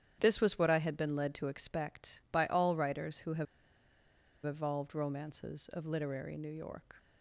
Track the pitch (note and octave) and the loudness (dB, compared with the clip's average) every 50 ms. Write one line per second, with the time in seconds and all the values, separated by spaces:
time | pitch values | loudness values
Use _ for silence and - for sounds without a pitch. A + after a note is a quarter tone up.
0 | _ _ _ - - A3 A3 - A3+ G3+ - - E3+ D#3+ D#3+ D#3+ D#3 E3 D3 D3+ | _ _ _ 4 6 6 6 6 4 2 4 4 4 6 6 4 4 0 0 0
1 | D#3 D3 D3 C#3+ C#3+ C#3+ C#3+ - D3+ C#3 C#3 - - - - E3 D3+ D3 _ - | 0 0 2 0 0 0 -2 -2 -4 -4 -4 -6 -8 -4 -2 -2 -4 -4 _ -12
2 | - - - - _ _ - E3 D#3+ - - F3+ F3+ F3+ E3+ D#3 D3 C#3 C#3 C#3+ | -14 -14 -14 -16 _ _ 2 2 2 4 4 4 4 4 4 2 2 0 0 -2
3 | D#3 D#3+ D3+ - - E3 D#3+ D#3+ D3+ - _ _ _ _ _ _ _ _ _ _ | -4 -6 -6 -6 -4 -4 -2 -2 -2 -4 _ _ _ _ _ _ _ _ _ _
4 | _ _ _ _ _ _ _ _ - D3 C#3+ D#3 D#3 D3 C#3+ C#3+ C#3+ C#3+ - D3+ | _ _ _ _ _ _ _ _ -6 -6 -4 -2 -2 -2 0 -2 -4 -4 -2 -2
5 | D3 C#3+ C#3 C#3 D3+ D3+ - - - - D3+ D3 - - - F3 D#3 D#3+ D#3 D#3+ | -2 -2 -2 -4 -6 -8 -8 -8 -8 -8 -8 -8 -10 -8 -8 -6 -4 -2 -2 -2
6 | D3+ C#3+ C3+ C3 D3 C#3+ D#3 D3+ D3+ D3+ D#3 D#3+ D#3+ - - - - _ - - | -2 -2 -4 -6 -6 -8 -8 -8 -8 -8 -8 -8 -8 -8 -10 -12 -14 _ -20 -20
7 | _ _ _ _ | _ _ _ _